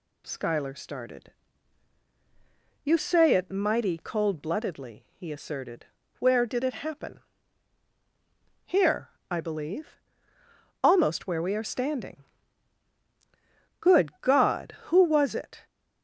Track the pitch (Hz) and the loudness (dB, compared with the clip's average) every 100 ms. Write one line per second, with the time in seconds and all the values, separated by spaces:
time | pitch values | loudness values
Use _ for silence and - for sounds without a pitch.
0 | _ _ - - 180 156 139 135 - 139 | _ _ -16 -6 -2 -2 -4 -10 -10 -10
1 | 117 71 - _ _ _ _ _ _ _ | -10 -14 -18 _ _ _ _ _ _ _
2 | _ _ _ _ _ _ _ _ - 330 | _ _ _ _ _ _ _ _ 0 0
3 | - 339 320 190 180 190 208 226 220 165 | 2 4 6 4 0 -4 0 0 0 -4
4 | - 220 208 160 156 180 220 143 127 110 | -4 -2 0 -2 -4 -2 -4 -8 -12 -14
5 | _ _ 170 147 - 143 131 120 - _ | _ _ -10 -10 -8 -8 -8 -14 -18 _
6 | _ _ 254 254 240 247 262 - 311 294 | _ _ 2 2 0 -2 -4 -4 -10 -8
7 | 160 127 _ _ _ _ _ _ _ _ | -12 -14 _ _ _ _ _ _ _ _
8 | _ _ _ _ _ _ _ 381 359 127 | _ _ _ _ _ _ _ 2 2 0
9 | 135 _ _ 175 165 156 151 233 302 _ | -6 _ _ -6 -4 -6 -6 -8 -10 _
10 | _ _ _ _ _ _ _ _ 277 381 | _ _ _ _ _ _ _ _ 4 4
11 | 165 - - 165 175 208 220 - 262 285 | 2 0 -4 -2 -2 -4 -4 -4 -2 -4
12 | 139 - - _ _ _ _ _ _ _ | -6 -12 -20 _ _ _ _ _ _ _
13 | _ _ _ _ _ _ _ _ 349 339 | _ _ _ _ _ _ _ _ 4 4
14 | 151 _ - 277 175 92 69 - - 359 | 4 _ 2 4 2 0 -8 -18 2 4
15 | 339 302 277 180 - - _ _ _ _ | 6 4 2 -2 -8 -20 _ _ _ _